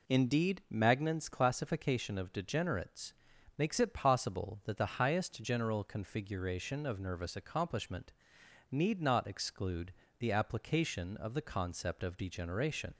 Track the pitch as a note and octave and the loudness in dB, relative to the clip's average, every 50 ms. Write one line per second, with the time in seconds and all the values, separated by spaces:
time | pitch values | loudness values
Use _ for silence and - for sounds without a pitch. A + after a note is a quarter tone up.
0 | _ - C3 C3 C3 A#2+ C#3+ D3+ E3+ F#3 G3 F#3 _ _ - A2 A2 A2+ B2+ C3+ | _ 4 4 4 6 6 4 2 4 2 0 -2 _ _ 0 6 8 8 8 6
1 | D3+ D#3 D#3+ D#3+ - - - - C3 B2 B2+ - D3+ - E3+ - - D3 C3 A#2 | 4 0 0 -2 -4 -8 0 2 4 4 4 0 -2 -2 -2 -2 0 0 0 0
2 | - - G2+ G2 F#2 F2+ - G#2+ F#2 - - D3+ F3 F3+ C3+ F2 - - _ - | 0 -2 -4 -4 -4 -4 -4 -6 -4 -2 -2 0 0 0 0 -2 -2 -4 _ -14
3 | - - _ _ _ - - - - - _ - D3 D#3+ - - A#3+ - - - | -14 -14 _ _ _ -20 -20 -20 -20 -16 _ -2 -2 0 2 2 2 2 0 2
4 | - C#3 C3 B2 - A2 F#2 F#2 F2+ G2 G2 G2+ _ - G#2 - G#2+ - - - | 4 4 4 4 2 -2 -2 -2 -4 -6 -8 -8 _ -6 0 0 0 0 2 2
5 | B2+ C#3 D#3+ F#3 F3+ - - - A2 - B2 A#2+ A2+ A2 A2 G#2 G2 - - A2 | 2 2 2 0 -2 -4 -8 -8 -2 -2 0 0 2 2 0 0 -2 -2 -6 -6
6 | G2 - - A2 G2 G2 G#2 F#2 F#2 F#2 F2+ F2+ - - C3+ C#3+ D3+ C#3 G#2+ F#2+ | -6 -4 -4 -6 -4 -2 -4 -2 0 0 -2 -2 -4 -4 -4 -4 -2 -4 -4 -2
7 | F#2+ F#2 F2+ E2+ F2 E2+ - G2+ - - - E3 F3 E3+ - G#2 - - F#2 F2+ | -2 -4 -2 -2 -4 -6 -6 -8 -12 -4 -2 -2 -2 0 -2 -4 -4 -4 -6 -8
8 | - - - _ _ _ - - - - - - _ _ B2+ C#3 E3 G#3+ A#3 F#3 | -8 -12 -20 _ _ _ -20 -20 -20 -20 -20 -20 _ _ 0 2 2 2 2 2
9 | D#3 C#3 B2 A2 F#2 G#2 F#2+ - - - _ - G2+ F#2 F2+ E2+ F2 F#2 - - | 2 4 4 4 2 0 -6 -6 -8 -8 _ -2 -2 -2 0 -2 -4 -8 -12 -20
10 | - _ _ _ A#2+ A2+ G2+ G#2+ A2 - - A2 - - D#3 D#3+ E3 - - - | -20 _ _ _ -2 2 2 2 2 0 -4 -6 -2 0 0 0 0 0 -2 -4
11 | F2 F2+ G#2 - - A2 A#2+ - - - - G2 F2+ F2 F2 - - F2+ E2+ - | -4 -6 -6 -6 -6 -4 -4 -4 -6 -2 -2 -2 -2 -2 -4 -4 -4 -4 -2 -2
12 | - F2+ F2 - G2 F2+ - - F2 E2+ F2+ G#2 C3+ D#3 - - - - - | -4 -6 -4 -4 -6 -6 -4 -6 -6 -4 -2 -2 -2 -2 -2 -4 -6 -6 -8